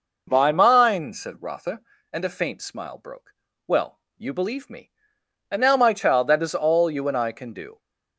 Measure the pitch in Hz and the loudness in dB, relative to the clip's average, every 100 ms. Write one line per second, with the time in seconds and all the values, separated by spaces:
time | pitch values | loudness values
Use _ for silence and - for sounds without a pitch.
0 | _ _ - 131 143 160 220 254 240 190 | _ _ 0 2 4 4 6 6 4 0
1 | 143 - 107 - 85 71 170 220 _ _ | -6 -10 -12 -10 -10 -8 -8 -10 _ _
2 | _ 165 180 - 160 - - 110 80 64 | _ -8 -8 -4 -6 -6 -12 -12 -12 -12
3 | - 62 _ _ _ _ - 156 65 _ | -16 -18 _ _ _ _ 0 0 0 _
4 | _ _ 120 139 185 269 - 85 _ _ | _ _ -8 -4 -6 -6 -12 -20 _ _
5 | _ _ _ _ _ 202 254 269 240 208 | _ _ _ _ _ 0 2 4 4 2
6 | 175 127 123 151 160 160 156 165 170 147 | 2 2 4 2 0 -2 2 2 2 0
7 | 139 135 117 113 123 92 73 - _ _ | -2 -2 -4 -6 -14 -12 -16 -18 _ _
8 | _ | _